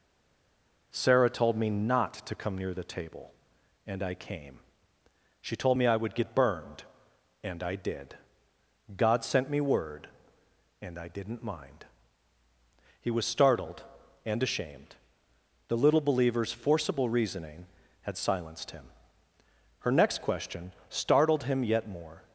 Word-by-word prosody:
Sarah 125 -2 +6
told 115 -2 +2
me 110 -1 0
not 110 +2 +1
to - - -5
come 95 -3 -5
near 95 -1 -4
the 90 - -7
table, 80 -3 -10 0.5
and 100 0 -6
I 90 -1 -3
came. 70 -7 -11 0.8
She - - -5
told 130 -1 +3
me 125 -1 +3
I 115 - +6
would 110 0 -2
get 120 - -2
burned, 110 - +1 0.6
and 90 -1 -6
I 90 +2 -3
did. 70 -7 -8 0.8
God 115 +2 +4
sent 130 +3 +1
me 145 0 0
word 80 - -1 0.7
and 85 -1 -10
I 85 - -9
didn't 110 +6 -9
mind." 80 - -10 1.1
He 120 - -3
was 115 -1 0
startled 125 +2 +3 0.4
and 110 +3 -2
ashamed. 75 - -4 0.7
The 115 - 0
little 150 +6 +6
believer's 125 -5 +2
forcible 140 0 +1
reasoning 90 -8 -3 0.3
had - - -7
silenced 80 -4 -3
him. - - -16 0.9
Her - - 0
next - - +4
question 90 +2 -5 0.2
startled 155 -3 +3
him 135 -1 0
yet 115 -1 +1
more. 85 -5 -13
110 Hz, 135 wpm, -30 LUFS, 90-125 Hz, 1.1 s, Sarah